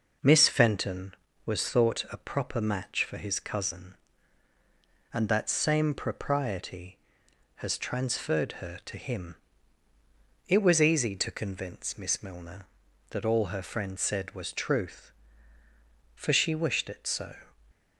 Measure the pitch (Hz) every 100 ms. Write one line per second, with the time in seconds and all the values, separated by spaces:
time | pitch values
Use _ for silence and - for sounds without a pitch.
0 | _ _ 151 156 - - 117 104 101 92
1 | 95 - _ _ - 107 - 127 117 -
2 | - 110 - - 135 123 107 98 - -
3 | - 92 101 - - 104 95 90 92 92
4 | _ _ _ _ _ _ _ _ _ _
5 | _ 120 107 107 - - - 151 156 139
6 | 127 - - 143 131 95 - 90 90 -
7 | _ _ _ _ _ - 101 - - 127
8 | 131 - - 156 135 - 87 87 - 110
9 | - 113 87 - _ _ _ _ _ _
10 | _ _ _ _ - 196 196 156 156 160
11 | 120 98 - - 101 92 92 - - -
12 | 92 - 98 90 87 92 - _ _ _
13 | _ 104 110 113 95 98 - 113 98 95
14 | - 101 92 95 87 - - 135 92 -
15 | - _ - - - - - _ _ _
16 | _ - - 139 - 156 160 - - -
17 | - - 95 - - _ - _ _